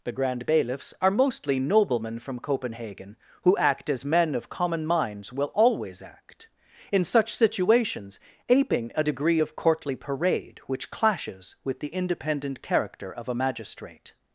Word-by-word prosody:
The 120 - -4
Grand 130 -1 -3
Bailiffs 140 -4 +1
are 190 0 +4
mostly 200 - +1
noblemen 130 - +1
from 125 +1 -8
Copenhagen, 115 -7 -6 0.3
who 185 +2 +5
act - - +1
as 135 -5 0
men 160 +1 +2
of 120 - -5
common 165 -3 -2
minds 110 - -1
will 140 +3 -3
always 230 +4 +2
act 455 - -18 0.4
in 195 -2 +3
such 225 +5 +6
situations 210 - +3 0.3
aping 245 - +2
a 155 - +2
degree 155 +2 +1
of 155 - -2
courtly 160 -5 0
parade 145 +8 -3
which 130 -1 -4
clashes 150 - -1
with 135 -1 -4
the 150 - -5
independent 155 -6 -3
character - - -2
of 120 0 -11
a 125 - -2
magistrate. 130 0 -5
145 Hz, 150 wpm, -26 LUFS, 125-180 Hz, 0.4 s, such